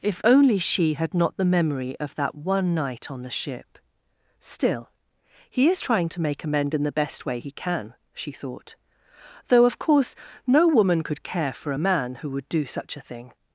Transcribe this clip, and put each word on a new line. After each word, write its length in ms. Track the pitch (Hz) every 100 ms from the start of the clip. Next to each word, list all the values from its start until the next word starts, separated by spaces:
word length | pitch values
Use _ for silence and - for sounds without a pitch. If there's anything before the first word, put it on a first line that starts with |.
If 180 | 202 180
only 340 | - 269 277 196
she 380 | - - 160
had 180 | 151 160
not 240 | 175 170 -
the 80 |
memory 500 | 185 180 160 139 127 -
of 160 | 147
that 180 | - 143
one 400 | 147 160 196 185
night 380 | 170 139 120 -
on 100 | 131
the 80 | 123
ship. 480 | - - 123 - - _ _ _ _ _ _
"Still, 500 | - - 233 123 117 _ _ _ _ _ _
he 180 | - 285
is 120 | 370
trying 300 | - 214 170
to 120 | -
make 220 | 160 143
amend 300 | 156 147 143
in 100 | 147
the 80 | 147
best 340 | 147 147 - -
way 140 | 123
he 120 | 135
can," 420 | - 180 175 107 _ _
she 180 | - -
thought. 440 | - 135 123 - - _ _ _ - - - _
"Though, 180 | 240 240
of 120 | -
course, 380 | - 294 254 - - - -
no 220 | 277 339
woman 360 | 285 196 170
could 220 | 160 151
care 280 | - 180 147
for 200 | - 151
a 60 |
man 400 | 139 185 175 123
who 140 | 123 151
would 180 | 135 -
do 160 | 160
such 320 | 143 - - -
a 40 |
thing." 300 | - 120 127 _ _